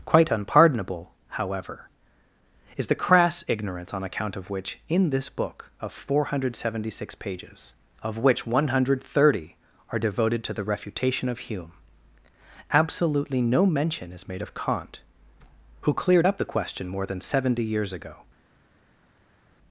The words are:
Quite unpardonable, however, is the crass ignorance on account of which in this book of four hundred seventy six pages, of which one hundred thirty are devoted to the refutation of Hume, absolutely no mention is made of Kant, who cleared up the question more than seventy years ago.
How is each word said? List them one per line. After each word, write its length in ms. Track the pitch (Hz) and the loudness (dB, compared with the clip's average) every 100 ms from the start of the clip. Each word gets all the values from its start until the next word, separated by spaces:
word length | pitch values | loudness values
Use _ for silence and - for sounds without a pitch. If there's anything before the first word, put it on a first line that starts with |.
Quite 260 | - 160 160 | 4 4 4
unpardonable, 800 | 107 101 147 165 120 92 87 92 _ _ | 0 4 6 6 4 -4 -8 -10 _ _
however, 600 | - 98 95 - - - _ _ _ _ _ _ _ _ - | -6 -4 -4 -8 -14 -16 _ _ _ _ _ _ _ _ -8
is 100 | 120 | -2
the 100 | 143 | -2
crass 480 | - 180 175 - - | 6 6 6 0 -2
ignorance 440 | 110 104 87 90 | -2 -2 -6 -6
on 100 | 98 | -6
account 340 | 95 - 107 98 | -6 -4 -6 -6
of 140 | 92 | -6
which 300 | 98 - - _ | -6 -6 -14 _
in 220 | 175 175 | 2 2
this 180 | 135 - | 2 -2
book 420 | - 95 - - _ | -4 -6 -6 -20 _
of 120 | 104 | -10
four 340 | - - 143 139 | -10 -2 0 0
hundred 300 | 143 131 120 | -2 -2 -2
seventy 400 | 117 110 107 - | -4 -4 -6 -6
six 180 | 104 | -10
pages, 600 | - 101 92 - - - _ _ _ | -8 -8 -8 -10 -16 -16 _ _ _
of 160 | 113 110 | -8 2
which 280 | 131 120 117 | 4 4 2
one 220 | 123 151 | 0 2
hundred 360 | 131 131 131 | 0 2 0
thirty 520 | - 143 147 104 80 _ _ _ _ | 0 4 4 4 -6 _ _ _ _
are 80 | 117 | -2
devoted 440 | 107 101 113 117 | -2 0 0 0
to 100 | 113 | -4
the 100 | 104 | -6
refutation 640 | 101 101 104 - 131 - 127 | -4 -4 -6 -2 -2 0 -4
of 120 | 120 | -6
Hume, 320 | - 101 85 - - _ _ _ _ _ - - - | -8 -8 -8 -18 -20 _ _ _ _ _ -20 -20 2
absolutely 720 | 147 160 - 165 147 - 131 | 2 4 0 2 0 0 0
no 240 | 117 127 196 | 2 4 4
mention 460 | 147 160 - 87 | 2 -2 -4 -10
is 160 | 90 - | -12 -8
made 140 | 92 | -8
of 120 | 98 | -8
Kant, 480 | - - 107 80 - _ _ - _ - - - - | -6 -2 -4 -6 -18 _ _ -20 _ -20 -20 -20 -4
who 120 | - | -2
cleared 340 | - - 180 170 | 0 4 4 4
up 140 | - | 0
the 80 | |
question 440 | - 110 90 - 90 | -2 -2 -4 -6 -6
more 180 | 98 95 | -4 -4
than 140 | 95 | -2
seventy 420 | - 135 131 120 | 0 0 2 0
years 300 | 110 107 101 | 0 -2 -2
ago. 320 | 90 80 - - _ _ _ _ _ _ _ _ _ _ _ _ _ _ | -6 -12 -18 -20 _ _ _ _ _ _ _ _ _ _ _ _ _ _